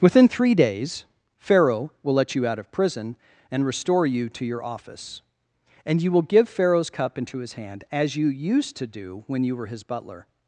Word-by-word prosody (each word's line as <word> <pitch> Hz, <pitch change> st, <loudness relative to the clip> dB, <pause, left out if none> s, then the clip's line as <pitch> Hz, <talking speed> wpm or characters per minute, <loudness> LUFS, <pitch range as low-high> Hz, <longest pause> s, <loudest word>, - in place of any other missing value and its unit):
Within 245 Hz, +8 st, +9 dB
three 245 Hz, 0 st, +2 dB
days 130 Hz, -, +1 dB, 0.4 s
Pharaoh 160 Hz, -, +3 dB
will 135 Hz, -1 st, +1 dB
let 135 Hz, -1 st, +1 dB
you 125 Hz, -2 st, 0 dB
out 115 Hz, -2 st, -3 dB
of -, -, -19 dB
prison 125 Hz, -, -2 dB, 0.3 s
and 135 Hz, +1 st, -1 dB
restore 155 Hz, +7 st, +1 dB
you 120 Hz, -3 st, -2 dB
to 125 Hz, +2 st, -9 dB
your 120 Hz, 0 st, -5 dB
office, 120 Hz, -2 st, -11 dB, 0.6 s
and 160 Hz, +2 st, +1 dB
you 180 Hz, +1 st, 0 dB
will 175 Hz, -1 st, +5 dB
give 220 Hz, +7 st, +5 dB
Pharaoh's 175 Hz, -3 st, +2 dB
cup 130 Hz, 0 st, -5 dB
into 130 Hz, +1 st, -7 dB
his 120 Hz, -2 st, -10 dB
hand 100 Hz, -3 st, -13 dB
as 145 Hz, -1 st, -1 dB
you 150 Hz, 0 st, +1 dB
used 235 Hz, -, -1 dB
to 130 Hz, -, -6 dB
do 105 Hz, -2 st, -14 dB
when 130 Hz, -2 st, -2 dB
you 125 Hz, 0 st, -2 dB
were 115 Hz, -2 st, -8 dB
his 115 Hz, -2 st, -12 dB
butler. 120 Hz, +1 st, -11 dB
135 Hz, 200 wpm, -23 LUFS, 120-175 Hz, 0.6 s, Within